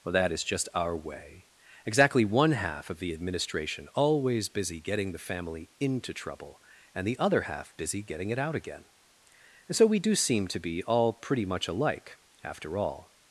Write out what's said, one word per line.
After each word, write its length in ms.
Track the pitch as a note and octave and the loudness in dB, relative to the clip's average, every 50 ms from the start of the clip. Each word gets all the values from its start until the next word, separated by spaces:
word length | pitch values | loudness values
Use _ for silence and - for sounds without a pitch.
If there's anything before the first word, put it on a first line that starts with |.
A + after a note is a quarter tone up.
| _ | _
Well, 100 | F2+ F2 | 2 2
that 180 | F#2 F#2 F2 | 4 4 4
is 120 | D#2+ E2 - | 2 0 -2
just 240 | - G2+ F2+ - - - | -2 -2 -2 -2 -2 0
our 240 | F2+ E2+ E2+ E2+ | 0 0 0 -2
way, 520 | D#2+ D#2 D#2 D2 - - D2+ D#2 F#2 - _ _ _ - - - - - | -4 -6 -8 -10 -10 -14 -16 -20 -20 -20 _ _ _ -20 -20 -20 -8 -6
exactly 400 | - G#2 C#3 C#3 C#3 - C3 A2 | 0 6 6 6 6 6 4 4
one 280 | G2 G#2 B2+ D3+ D#3+ D3+ | 4 4 4 4 4 4
half 360 | G#2+ G2 E2+ D2+ D2 - - | 2 0 -4 -4 -6 -8 -8
of 100 | F2+ D#2+ | -8 -4
the 140 | F#2 F2 D#2+ | -4 -4 -4
administration 760 | D#2+ F2 F#2 F2+ E2+ - - - E2 D#2 D2+ - - D2 - | -4 -4 -4 -2 -2 -4 -2 -4 -4 -4 -4 -8 -10 -12 -6
always 600 | - B2+ C#3+ D3 D#3 D3 C3+ B2+ A#2+ A2+ G2+ - | 0 2 2 4 4 2 2 2 2 0 -2 -2
busy 300 | - G#2 F#2+ E2+ E2+ E2 | -4 -4 -4 -4 -6 -6
getting 320 | D2+ F#2 G2+ G#2 G2 G2 | -4 -2 -2 -2 -2 -4
the 80 | E2+ D#2+ | -6 -8
family 500 | - - F#2+ F2 F2+ E2 E2 E2 E2 - _ _ | -8 -6 -6 -4 -4 -6 -6 -8 -10 -14 _ _
into 340 | C#3+ C3+ C3 B2 - - D#2+ | -2 0 0 -2 -4 -6 -10
trouble, 480 | - - D#2 C#2+ - D2 D2 D2 - - - - - - - _ | -8 -8 -10 -10 -10 -12 -16 -16 -20 -20 -20 -20 -20 -20 -10 _
and 100 | F#2 F#2 | -2 -2
the 140 | G#2 B2+ - | -2 0 0
other 220 | E3 G3+ F#3 A2 | 0 2 2 2
half 340 | - - D#2 C#2+ - - - | 0 -2 -6 -8 -8 -12 -10
busy 240 | - D#2+ D#2+ - G2+ | -6 -6 -4 -4 -6
getting 280 | G#2 G2+ D#2 D#2 F#2 G#2 | -6 -8 -8 -6 -4 -4
it 100 | A#2 B2+ | -2 -2
out 160 | C#3 D#3+ D#3 | -2 -4 -4
again. 300 | A2+ - F2 D2+ D2+ - - _ _ _ _ _ _ _ _ - - - - - - - | -6 -6 -8 -12 -12 -16 -20 _ _ _ _ _ _ _ _ -20 -20 -20 -20 -20 -20 -10
And 80 | - - | -6 6
so 100 | - A3+ | 6 6
we 140 | A3 A3 G3+ | 8 8 4
do 160 | E3+ G#3+ G#3 | 4 2 2
seem 320 | - - - B2+ G#2 G2 F2+ | 2 2 2 2 2 2 0
to 100 | - F#2 | -4 -4
be 240 | E2 E2+ E2 F2 - | -4 -4 -4 -4 0
all 300 | - A#2 A#2+ A#2 A2+ G#2 | 2 4 4 4 4 2
pretty 320 | - - - C#3+ B2 G2+ | -2 -2 -2 0 0 2
much 220 | F#2 F#2 F2+ - | 0 -2 -2 -2
alike, 500 | - E2+ G2+ D3 C#3+ F2+ - - - - _ _ _ _ _ - | -2 -2 0 0 0 -2 -4 -10 -18 -20 _ _ _ _ _ -10
after 340 | D2+ D#2 - - D#2 E2 | -10 -10 -8 -8 -4 -2
all. 340 | G2+ G2 D#2 C#2+ D2 E2+ - _ _ _ _ | -2 -2 -2 -4 -6 -14 -20 _ _ _ _